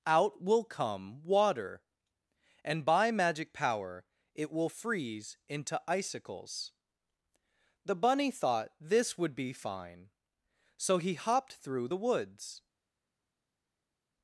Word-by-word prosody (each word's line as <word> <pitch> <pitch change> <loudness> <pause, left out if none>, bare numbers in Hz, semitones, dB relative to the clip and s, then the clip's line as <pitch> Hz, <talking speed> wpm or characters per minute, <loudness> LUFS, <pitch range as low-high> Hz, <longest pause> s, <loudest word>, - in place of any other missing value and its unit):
Out 160 +4 +5
will 220 +5 +4
come 100 - -5
water, 200 +3 +3 0.8
and 155 +1 -2
by 165 +10 +6
magic 170 -6 +1
power 90 -3 -2 0.3
it 150 0 -5
will 160 0 0
freeze 145 - -5
into 145 -3 -4
icicles." 200 - -4 1.1
The 200 0 0
bunny 265 +8 +4
thought 120 - 0
this 225 +9 +2
would 165 -5 -1
be 130 -1 -4
fine. 90 -5 -10 0.7
So 190 -1 +3
he 180 +1 -1
hopped 235 - +1
through 130 -3 -5
the 180 - -2
woods. 180 - -2
160 Hz, 110 wpm, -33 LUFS, 125-205 Hz, 1.1 s, by